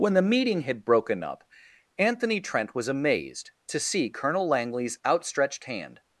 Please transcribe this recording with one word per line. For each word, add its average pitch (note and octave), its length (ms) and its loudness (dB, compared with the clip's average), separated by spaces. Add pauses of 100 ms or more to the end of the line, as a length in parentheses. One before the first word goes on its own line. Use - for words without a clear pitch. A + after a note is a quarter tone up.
When G3+ 140 2
the F#3 80 6
meeting A3+ 380 2
had B2 220 -4
broken A2 400 4
up C#2 200 -8 (560)
Anthony A3+ 420 0
Trent - 320 -2
was A#2 140 -2
amazed B2+ 640 -2 (160)
to D3+ 120 -4
see C#3 300 0
Colonel E3+ 380 -2
Langley's B2 580 -2
outstretched C#3 600 0
hand. E2 360 -12 (200)